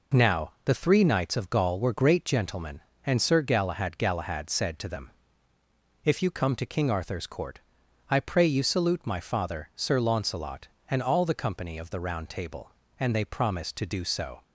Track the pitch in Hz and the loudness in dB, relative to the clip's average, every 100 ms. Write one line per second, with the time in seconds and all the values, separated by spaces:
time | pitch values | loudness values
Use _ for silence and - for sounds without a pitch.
0 | _ 127 113 85 76 _ - 123 165 208 | _ 4 6 4 -4 _ -2 0 4 6
1 | 180 101 87 127 92 110 90 90 123 107 | 6 4 0 -4 0 2 2 0 -2 2
2 | 135 175 - 127 95 92 80 73 _ _ | 4 4 2 -2 -2 -6 -8 -12 _ _
3 | - 123 - 165 135 113 95 82 95 - | -2 0 4 2 4 0 2 -2 -4 -2
4 | 104 87 80 78 76 - 92 78 95 73 | -2 -2 -4 -6 -4 -2 -2 -4 -8 -10
5 | 65 _ _ _ _ _ _ _ _ _ | -12 _ _ _ _ _ _ _ _ _
6 | 156 - 185 - 135 117 117 - 143 101 | 0 2 0 0 0 0 -2 0 2 0
7 | 85 90 - - 73 - _ _ _ _ | -2 -6 -6 -8 -8 -10 _ _ _ _
8 | _ 135 - 180 175 135 139 185 170 175 | _ -2 2 2 4 2 0 0 0 0
9 | - 90 - 113 87 82 78 - - 135 | -2 -6 -2 -2 -2 -6 -10 -10 0 2
10 | 113 113 101 87 76 67 - _ _ 131 | 4 2 0 -4 -6 -10 -16 _ _ -2
11 | 123 165 170 156 117 92 85 80 82 92 | 2 2 2 0 -2 -4 -8 -8 -6 -4
12 | 87 82 80 - 85 65 - _ _ _ | -4 -4 -6 -8 -8 -8 -14 _ _ _
13 | 127 110 104 - 117 90 82 - 92 98 | 0 0 -2 -2 -2 -2 -6 -6 -4 -4
14 | 85 - 71 60 _ | -4 -6 -6 -10 _